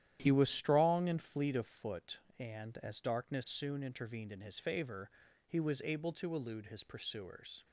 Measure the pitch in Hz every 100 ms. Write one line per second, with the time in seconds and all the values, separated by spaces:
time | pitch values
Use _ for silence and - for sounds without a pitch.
0 | _ - 143 139 139 - - 147 165 175
1 | 180 165 - 143 143 127 113 - 110 90
2 | - - _ - 120 110 110 117 107 104
3 | 127 117 - 135 - - 143 143 135 127
4 | 113 117 107 101 104 - 165 180 135 98
5 | 98 - - _ _ 170 156 135 - 156
6 | 165 165 180 160 117 110 104 107 - 113
7 | - 110 90 87 - - _